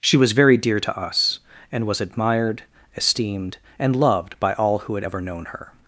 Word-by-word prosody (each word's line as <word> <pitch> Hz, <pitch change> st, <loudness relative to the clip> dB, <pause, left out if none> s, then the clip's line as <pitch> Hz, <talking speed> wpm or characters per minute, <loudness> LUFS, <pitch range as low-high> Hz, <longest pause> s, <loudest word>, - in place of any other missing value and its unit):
She 155 Hz, -, +6 dB
was 130 Hz, -4 st, +5 dB
very 135 Hz, +1 st, +7 dB
dear 115 Hz, -3 st, 0 dB
to -, -, -4 dB
us, -, -, +1 dB, 0.3 s
and 115 Hz, -2 st, -3 dB
was 105 Hz, -1 st, -2 dB
admired, 110 Hz, +2 st, -2 dB, 0.3 s
esteemed, 100 Hz, -5 st, -1 dB, 0.2 s
and 130 Hz, -1 st, +1 dB
loved 100 Hz, -, +1 dB
by 95 Hz, 0 st, 0 dB
all 105 Hz, -1 st, 0 dB
who 105 Hz, 0 st, -8 dB
had 100 Hz, -, -5 dB
ever 95 Hz, -1 st, -7 dB
known 85 Hz, -2 st, -9 dB
her. -, -, -14 dB
105 Hz, 195 wpm, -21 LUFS, 95-120 Hz, 0.3 s, very